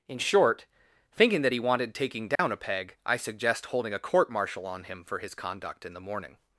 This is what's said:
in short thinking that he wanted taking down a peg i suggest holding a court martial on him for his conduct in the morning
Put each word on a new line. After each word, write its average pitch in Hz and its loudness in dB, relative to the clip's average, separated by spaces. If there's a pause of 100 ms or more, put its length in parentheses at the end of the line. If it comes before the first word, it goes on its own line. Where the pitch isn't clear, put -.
in 131 -10
short 131 4 (460)
thinking 208 4
that 127 4
he 120 0
wanted 123 0
taking 113 -4
down 139 2
a 101 -4
peg 95 -6
i 120 2
suggest 117 -2
holding 113 -2
a 98 -4
court - 2
martial 101 -4
on 92 -8
him 90 -12
for 95 -8
his 101 -10
conduct 92 -8
in 87 -12
the 87 -14
morning 98 -10 (200)